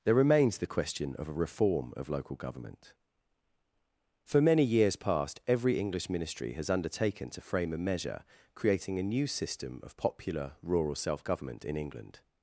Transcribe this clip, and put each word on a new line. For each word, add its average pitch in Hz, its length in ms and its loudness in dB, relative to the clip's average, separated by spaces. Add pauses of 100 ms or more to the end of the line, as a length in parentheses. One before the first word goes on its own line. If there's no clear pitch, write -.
There 113 120 4
remains 139 420 6
the 90 100 -4
question 76 500 -2
of 73 120 -6
a 76 40 -6
reform 82 600 0
of 67 140 -8
local 71 260 -4
government. 58 600 -12 (1300)
For - 180 4
many 160 220 6
years 110 320 4
past, 78 500 -2
every 123 340 2
English 92 300 -4
Ministry 82 440 -4
has 78 160 -6
undertaken 92 600 -2
to - 100 -12
frame 87 320 -2
a 80 40 -4
measure 85 460 -4 (320)
creating 98 420 0
a 92 60 -2
new 120 240 -2
system - 560 -8
of - 140 -18
popular 73 680 -4
rural 80 320 2
self 76 280 -4
government 67 420 -4
in 76 120 -4
England. 58 440 -8 (220)